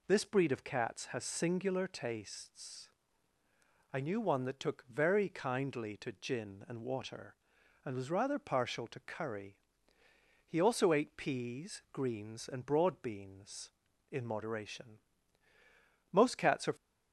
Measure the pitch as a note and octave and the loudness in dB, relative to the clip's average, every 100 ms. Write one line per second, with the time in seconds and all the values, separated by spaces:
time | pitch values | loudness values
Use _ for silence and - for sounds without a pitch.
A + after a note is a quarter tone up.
0 | - G3+ - G#3 E3 E3 - C3 A2+ - | 4 2 6 4 4 2 0 0 0 -2
1 | - B2+ - - E3+ F3+ F#3+ F#3 F#3 - | -8 -6 -6 0 0 2 0 0 -2 -4
2 | A#2+ A2+ G2 - - - - - - _ | -4 -6 -8 -14 -16 -18 -16 -16 -20 _
3 | _ _ _ _ _ _ _ _ _ C#3 | _ _ _ _ _ _ _ _ _ -6
4 | C#3 G#3+ G3+ C#3 B2+ C3 D#3+ - - A2+ | -2 0 2 2 0 -2 -4 -4 -8 2
5 | D#3 G#3 G3 - C3+ B2+ C#3 B2 G#2+ G2+ | 4 4 2 -2 -2 0 -2 -4 -6 -6
6 | - A2 - B2 G#2 G2 G#2+ A#2 A#2 C3 | -8 -8 -2 -2 -2 -10 -12 -10 -4 -6
7 | - - G#2 _ _ _ _ _ D3 B2+ | -6 -12 -14 _ _ _ _ _ -6 -6
8 | C3 F3+ C4+ D4 - C3+ A#2+ - A#2 - | -2 0 0 -2 0 0 0 -4 -8 -12
9 | - - D#3 G#2 G2+ _ _ _ _ _ | -14 -8 -6 -6 -10 _ _ _ _ _
10 | _ _ _ _ _ D#3+ G3 A#3 G3 D3+ | _ _ _ _ _ 4 4 6 6 6
11 | D3+ - - B2+ A#2+ B2 F#3 - _ - | 2 -6 -4 -2 -4 -8 -10 -14 _ -2
12 | C3 A2 G#2 A2+ - C3 B2 D3 F3+ C3+ | -2 -2 -6 -10 -8 -8 2 4 4 0
13 | B2 G2+ G2 F#2+ G2+ - - _ _ _ | -8 -6 -12 -16 -14 -14 -14 _ _ _
14 | _ C#3+ A#2 A2 A2 A2+ G#2 - B2+ G#2+ | _ -6 -4 -4 -4 -6 -6 -12 -14 -20
15 | _ _ _ _ _ _ _ _ _ _ | _ _ _ _ _ _ _ _ _ _
16 | _ F3 B3 - E3 - - - _ _ | _ 8 8 6 4 4 0 -4 _ _
17 | _ | _